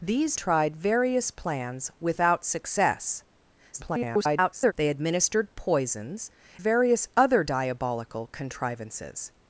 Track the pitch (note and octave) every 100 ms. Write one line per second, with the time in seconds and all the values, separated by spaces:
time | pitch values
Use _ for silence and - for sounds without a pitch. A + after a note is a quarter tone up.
0 | F3 A#3+ D#4 - - D#3+ D#3 D#3 G3 A#3
1 | B3+ B3+ B3 - F#3 C#3 B2 B2+ - _
2 | E3 E3 F3 F3 - - - - F3 -
3 | - - _ _ _ _ _ - - E3+
4 | A#2+ D#3 D3+ D3+ F#3 - A#3+ - D3+ C#3
5 | D#3+ F3 - A3 G#3+ - - D#3 C3 G#2+
6 | A2+ G#3 - _ - - G3 A#3 B3 A3+
7 | - - C4 A#3+ D3 C3 C3 B2 B2+ A#2
8 | A2+ A2+ A2+ - C3+ - B2 A#2+ A2 -
9 | D2+ - - _